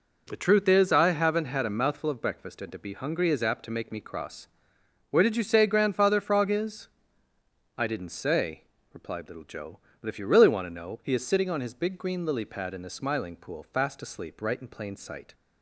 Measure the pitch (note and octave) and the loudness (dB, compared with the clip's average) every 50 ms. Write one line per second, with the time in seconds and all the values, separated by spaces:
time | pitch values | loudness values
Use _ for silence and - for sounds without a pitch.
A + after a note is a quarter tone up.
0 | _ _ _ _ _ - G#2+ - - F3 G#3 G3+ G3+ F#3+ F#3 G3 F#3+ F#3+ E3+ D3 | _ _ _ _ _ -10 -10 -2 4 4 4 6 6 6 6 6 6 6 6 6
1 | E3 F3+ E3 D3 E3 D#3+ D#3 E3 D#3+ B2 C3 C3+ B2 G#2+ G#2 A2 B2+ C#3+ D3 - | 6 4 4 2 0 2 2 0 -2 0 -2 -2 -2 0 0 2 0 0 0 0
2 | - D#3 C3+ A#2 - A2 - - - F#2 - - G2+ F2 F2 E2+ - G2+ G2 - | -4 -4 -2 -2 -4 -4 -4 -4 -12 -14 -10 -10 -10 -10 -10 -10 -10 -10 -10 -6
3 | C3 D3 E3 E3+ F3+ E3+ D#3 A#2 A2+ A2+ A2 - - - A2+ A#2 A2 - A2 G#2+ | -6 -6 -2 0 2 2 2 2 2 0 -2 -2 -6 -6 -6 -6 -4 -6 -8 -10
4 | - - - F2 D2 D2+ - - - _ _ _ _ _ _ _ _ _ _ _ | -10 -8 -8 -6 -6 -8 -10 -16 -20 _ _ _ _ _ _ _ _ _ _ _
5 | _ _ - D#3 G3 A#3 G#3+ A#3+ G#3 - - A3 G#3+ G3 G#3+ G#3+ G#3+ G#3 F#3+ - | _ _ 2 4 4 4 2 0 0 4 4 4 6 6 4 2 2 0 2 2
6 | G3+ G3+ G#3 G#3 - - G#3 G3+ G3+ F#3 G#3 G#3 A3 A3 G#3+ - - _ _ _ | 4 4 4 2 2 2 2 2 2 2 0 -2 -2 -6 -8 -12 -18 _ _ _
7 | _ _ _ _ _ _ _ _ _ _ _ _ _ _ _ - A#2+ G#2+ A2 F#2+ | _ _ _ _ _ _ _ _ _ _ _ _ _ _ _ -4 -2 -2 -2 -4
8 | F#2 E2+ - - - C#3 E3 D#3 G2 E2 D#2 - _ _ _ _ _ _ _ E2 | -6 -10 -10 -4 -2 0 2 2 0 -2 -6 -12 _ _ _ _ _ _ _ -16
9 | - - F#2 F2 E2+ - E2 E2 D#2 - - D#2+ D2+ D#2+ E2 _ _ _ _ _ | -8 -8 -6 -6 -8 -10 -14 -14 -14 -10 -10 -10 -10 -10 -14 _ _ _ _ _
10 | - A2 - - G2+ G2+ D3+ A3 A#3 E3+ A2+ F#2+ F2+ F2 E2+ E2+ E2+ F2+ G#2+ - | -8 -8 -6 -6 0 4 8 8 8 8 6 2 -4 -6 -8 -8 -8 -8 -10 -8
11 | _ D3 C3 A#2+ - - G3 F#3+ F#3+ F#3 F3 C#3+ B2+ A#2+ A#2 _ E3 F#3+ F#3+ F3+ | _ -2 -2 -2 0 0 0 0 0 0 -2 -2 -4 -6 -4 _ -4 -4 -4 -4
12 | - F#3 F#3 F3+ F3 D#3+ C#3+ A#2+ G#2+ - - G2+ F#2+ F#2 F#2 F#2 F2+ F2+ - - | -6 -4 -4 -2 -2 -2 -2 -2 -4 -4 -6 -6 -6 -6 -6 -8 -10 -10 -10 -6
13 | C#3 C3+ D3 C3+ G2+ E2+ E2+ - - - E2+ D#2 D#2 _ - C3 C3+ C3+ - - | -4 -2 -2 -2 -4 -6 -10 -12 -12 -12 -12 -12 -12 _ -2 -2 -2 -2 -4 -10
14 | - - - - F2+ D#2 - - G#2+ G#2+ B2 - B2+ A#2 - - A2 G2+ G2 - | -14 -14 -10 -10 -10 -10 -8 -6 -4 -4 -4 -4 -6 -16 -10 -10 -8 -8 -8 -10
15 | - - D2+ C#2+ - - - _ _ _ _ _ | -10 -12 -12 -12 -14 -18 -20 _ _ _ _ _